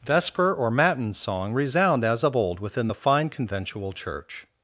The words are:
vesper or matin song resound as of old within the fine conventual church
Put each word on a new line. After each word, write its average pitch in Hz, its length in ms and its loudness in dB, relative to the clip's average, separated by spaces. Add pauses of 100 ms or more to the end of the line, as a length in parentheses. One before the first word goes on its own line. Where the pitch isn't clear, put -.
vesper 175 480 2
or 120 200 0
matin 131 420 2
song 98 400 -4
resound 143 500 2
as 113 200 2
of 139 120 2
old 92 240 0
within 104 280 -4
the 110 80 -2
fine 147 340 2
conventual 98 640 -6
church - 540 -10 (180)